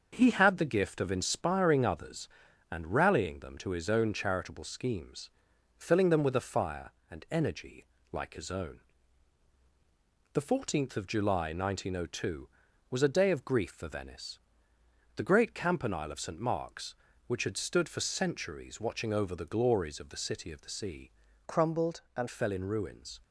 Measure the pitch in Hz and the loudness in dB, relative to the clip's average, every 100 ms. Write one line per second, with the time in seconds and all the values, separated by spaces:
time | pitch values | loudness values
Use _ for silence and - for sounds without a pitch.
0 | _ - 247 - 196 180 151 104 92 - | _ 6 6 8 6 6 2 2 2 0
1 | 92 92 - - 165 190 180 143 117 - | 0 0 0 0 0 4 6 6 4 2
2 | - - - - - _ _ 85 80 113 | -6 -14 -16 -20 -20 _ _ -8 0 4
3 | 185 165 87 73 67 67 101 87 80 113 | 6 4 0 -4 -14 -8 -4 -4 2 2
4 | 113 101 104 92 - - 78 - 127 101 | 2 0 -2 -2 -4 -12 -12 -6 -4 -4
5 | 64 - - _ _ _ _ _ - 175 | -8 -16 -18 _ _ _ _ _ 2 4
6 | 185 156 139 123 - 120 90 73 65 _ | 6 6 4 0 0 0 0 -4 -12 _
7 | _ 80 - 165 131 82 67 - _ _ | _ -14 -4 0 0 -2 -12 -18 _ _
8 | _ 73 71 - 73 92 80 62 _ _ | _ -6 -6 -8 -8 -6 -6 -10 _ _
9 | _ _ _ _ _ _ _ _ _ _ | _ _ _ _ _ _ _ _ _ _
10 | _ _ _ - - 269 - 156 131 - | _ _ _ -4 0 -2 0 -2 -2 -6
11 | 95 110 101 92 80 82 98 98 98 92 | -2 0 2 2 0 -2 -2 -2 -4 -4
12 | 85 - 104 76 65 _ _ _ _ 127 | -4 -4 -6 -6 -12 _ _ _ _ 0
13 | 143 185 196 156 - 127 85 - 80 73 | 2 4 4 2 2 0 0 -6 -8 -8
14 | 67 65 - - _ _ _ _ _ _ | -10 -14 -16 -16 _ _ _ _ _ _
15 | _ - 107 202 233 - 175 175 117 85 | _ -8 4 4 4 0 0 2 0 -2
16 | 76 73 - 82 120 90 62 - - - | -4 -8 -8 -4 -2 -2 -4 -12 -14 -16
17 | _ _ - 120 117 101 - 175 160 - | _ _ -6 -4 -2 -4 -2 -2 -2 -4
18 | - - 185 - - 71 64 - 110 - | -4 -2 -2 -2 -8 -10 -14 -6 -4 -2
19 | 113 104 98 85 85 110 123 110 78 - | 0 0 0 -4 -4 2 4 4 0 -8
20 | 73 - - - 87 76 - - 101 71 | -12 -10 -6 -6 -8 -14 -12 -8 -8 -10
21 | 65 _ _ _ - - 160 160 165 165 | -18 _ _ _ -4 2 2 2 -2 -4
22 | _ - 123 - 113 95 95 110 82 58 | _ -6 -6 -2 -2 -2 -2 -2 -4 -10
23 | - - _ | -16 -18 _